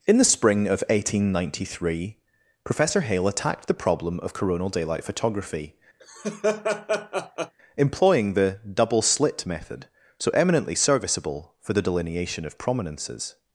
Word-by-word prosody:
In 205 - +8
the 260 - +8
spring 105 - +5
of 95 -1 +1
eighteen 105 -1 +2
ninety 90 +1 -3
three, 85 +5 -4 0.5
Professor 155 +7 +2
Hale 95 - 0
attacked 100 - -2
the - - +2
problem 85 +1 -1
of - - -7
coronal 90 -1 -2
daylight 80 -3 -3
photography, 100 -7 -5 2.0
employing 140 - +4
the 95 0 +2
"double 115 +2 +3
slit" 110 0 +3
method - - -9 0.3
so - - +1
eminently - - +3
serviceable 75 +4 +1
for 110 - -4
the 105 - +3
delineation 90 -2 -3
of 75 - -13
prominences. 95 - -5
100 Hz, 130 wpm, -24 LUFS, 85-110 Hz, 2.0 s, In